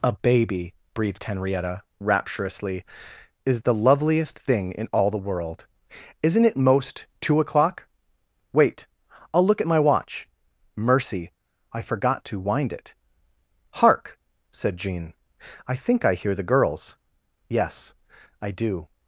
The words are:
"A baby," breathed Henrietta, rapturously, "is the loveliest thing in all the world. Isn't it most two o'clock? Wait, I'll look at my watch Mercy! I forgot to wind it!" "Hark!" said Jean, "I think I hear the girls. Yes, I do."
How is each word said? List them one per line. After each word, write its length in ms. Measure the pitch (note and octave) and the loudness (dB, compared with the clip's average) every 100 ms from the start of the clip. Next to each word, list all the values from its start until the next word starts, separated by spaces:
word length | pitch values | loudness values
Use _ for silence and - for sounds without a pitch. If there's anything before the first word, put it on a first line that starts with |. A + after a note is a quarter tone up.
"A 100 | B2+ | -2
baby," 600 | G#2 A#2+ B2 A2 F#2 F2 _ _ | 0 2 2 2 -4 -8 _ _
breathed 300 | - G#2+ F#2+ | -4 -4 -4
Henrietta, 580 | - G2 F#2+ F#2 F2+ F2+ _ _ | -8 -6 -4 -4 -4 -8 _ _
rapturously, 840 | G2+ G2 - - F#2+ - G2 F#2+ - - - - - _ | 0 0 0 -8 -8 -6 -6 -6 -10 -20 -20 -20 -20 _
"is 160 | - A#2+ | -4 0
the 120 | B2 | 0
loveliest 640 | A2 A#2 C#3 D#3 D#3+ D#3 - | 2 4 4 2 0 -2 -8
thing 320 | - A2+ F#2 | 0 0 0
in 160 | - A2 | -6 -2
all 240 | G#2+ G2+ | 0 0
the 140 | G#2 | -2
world. 420 | G2 F2+ E2 E2 - _ _ - - _ | -4 -4 -6 -10 -18 _ _ -20 -20 _
Isn't 220 | D#3+ G3+ | 0 4
it 120 | A#3 C3+ | 2 4
most 480 | C3 C3+ C3 - - _ | 4 4 0 -12 -16 _
two 200 | - D3+ | 0 0
o'clock? 480 | D3+ D3+ E3 - _ _ _ _ _ _ _ | 2 2 2 -2 _ _ _ _ _ _ _
Wait, 360 | C#3+ C#3 - - _ _ - - | 4 4 2 -20 _ _ -20 -2
I'll 140 | E3+ | 2
look 160 | F#3+ G#3+ | 2 2
at 60 | |
my 160 | G3 D#3+ | 2 2
watch 480 | D3 A2+ - - - _ _ _ _ - | 4 2 -2 -14 -16 _ _ _ _ -4
Mercy! 560 | A2+ B2+ - F#2+ E2+ _ _ _ _ | 2 2 2 -8 -10 _ _ _ _
I 80 | A#2 | -12
forgot 420 | - A2 B2+ C3 - | -6 -2 0 -2 -6
to 80 | G2+ | -6
wind 320 | F#2+ A#2+ C3 | -4 -2 -4
it!" 240 | F2 - _ _ _ _ _ _ _ _ | -8 -14 _ _ _ _ _ _ _ _
"Hark!" 500 | - A#3 - - _ _ _ _ | 4 4 4 -4 _ _ _ _
said 240 | - G#2+ F2+ | -4 -4 -4
Jean, 380 | G2 F2 E2 _ _ _ - - - | -6 -6 -10 _ _ _ -20 -18 -8
"I 80 | |
think 300 | C3 - A#3+ | -6 -2 2
I 100 | A2+ | 2
hear 220 | F2+ G#2 F#2+ | 0 -2 -4
the 100 | F2+ | 0
girls. 480 | C3 G2 D2+ - - _ _ _ _ _ | 2 2 -2 -12 -20 _ _ _ _ _
Yes, 440 | A2+ F2+ - - _ _ - _ _ | -2 -2 -6 -16 _ _ -20 _ _
I 120 | G#2 | -10
do." 340 | F#2+ A2+ F#2 D#2 _ | -4 -4 -4 -10 _